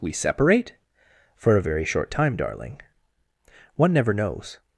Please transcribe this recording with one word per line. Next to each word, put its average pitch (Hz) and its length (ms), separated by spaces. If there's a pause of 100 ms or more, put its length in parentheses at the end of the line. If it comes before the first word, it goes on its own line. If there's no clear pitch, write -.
"We 87 100
separate? 165 600 (640)
For 110 180
a 101 60
very 78 240
short - 260
time, 139 280
darling." 55 420 (960)
"One 170 160
never 120 220
knows. 101 460 (180)